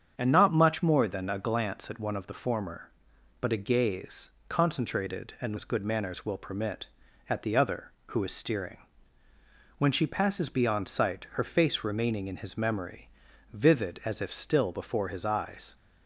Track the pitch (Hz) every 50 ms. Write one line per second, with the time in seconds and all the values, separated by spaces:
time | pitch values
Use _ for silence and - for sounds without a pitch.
0 | _ _ _ - 127 127 143 170 202 175 156 156 160 160 156 - - 165 156 143
1 | 117 98 95 95 92 95 101 98 - 117 110 117 113 101 92 - - - 131 117
2 | 107 104 104 98 92 - 104 - - 127 117 110 101 85 85 - - - _ _
3 | _ _ _ _ _ _ _ _ - 113 113 104 101 - 123 123 123 110 92 92
4 | - - - - - - _ _ _ _ - - 165 165 - - 120 - - 104
5 | 95 92 95 95 101 - - - 135 113 104 101 - - 127 107 98 104 113 110
6 | 101 92 90 - - 107 98 - - - 95 101 110 107 - - - - _ _
7 | - - _ _ _ - 120 104 - 107 104 123 139 110 90 - - - _ _
8 | _ - - 113 98 92 - - - - 110 101 92 90 - - - _ _ -
9 | - _ _ _ _ - - - _ _ _ - - _ _ _ 147 143 - -
10 | 156 147 - - 196 202 196 - 170 120 - 131 120 117 107 104 95 - - -
11 | 117 98 87 - - - - - 127 - - 175 165 147 - - - 107 104 107
12 | 117 120 110 104 95 98 92 - - 98 - - 110 113 110 98 90 92 - -
13 | - - - _ - - - - - _ 110 104 117 156 165 123 107 87 87 -
14 | - 110 104 - 101 - - - - - 156 147 117 92 82 98 - - - 110
15 | 98 87 90 90 107 107 107 101 85 87 92 - - - - _ _ _ _ _
16 | _